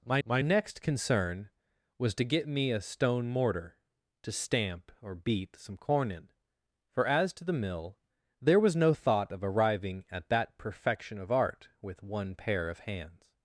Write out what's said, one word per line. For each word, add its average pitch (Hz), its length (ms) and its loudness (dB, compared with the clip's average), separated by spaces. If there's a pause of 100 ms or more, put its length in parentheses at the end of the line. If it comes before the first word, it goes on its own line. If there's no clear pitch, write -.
My 131 200 0
my 123 180 0
next 180 440 2
concern 104 680 0 (480)
was 120 160 0
to 123 120 0
get 147 220 -2
me 139 240 -2
a 107 100 0
stone 123 460 0
mortar 120 520 -2 (420)
to 113 100 -10
stamp 98 600 -2 (100)
or 98 140 -10
beat 95 400 -2
some - 220 -14
corn 139 340 0
in; 85 180 -12 (640)
for - 160 0
as 160 260 2
to - 120 -16
the 175 120 -2
mill, 90 400 -6 (420)
there 160 200 6
was 208 160 4
no 160 180 6
thought 104 400 0
of 92 100 -8
arriving 98 680 0
at 90 180 -10
that 117 300 0
perfection 107 600 -6
of 95 120 -8
art 123 380 0 (120)
with 95 220 -10
one 98 320 -6
pair 90 340 -2
of 85 120 -8
hands. 85 640 -12